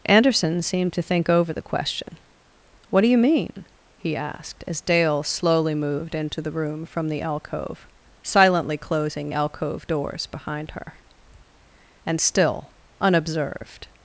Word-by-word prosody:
Anderson 205 -6 +5
seemed 180 0 -1
to 175 - -1
think 170 0 -1
over 170 -1 +4
the - - -7
question. - - -4 0.7
"What 190 - +5
do 225 - +5
you 245 +1 +6
mean?" 270 +7 +2 0.3
he - - -4
asked - - -8
as 170 -4 -4
Dale 165 -4 +3
slowly 160 -1 +1
moved 150 +2 -3
into 155 0 -4
the 155 0 -6
room 155 0 -5
from 165 -1 -4
the 150 -1 -4
alcove, 150 -1 -7 0.4
silently 175 -7 +5
closing 150 -1 -3
alcove 150 +1 -4
doors 150 -4 -3
behind 150 +1 -8
her, - - -13 1.1
and 165 -1 -1
still - - +2 0.3
unobserved. 165 -6 -1
160 Hz, 135 wpm, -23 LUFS, 150-175 Hz, 1.1 s, you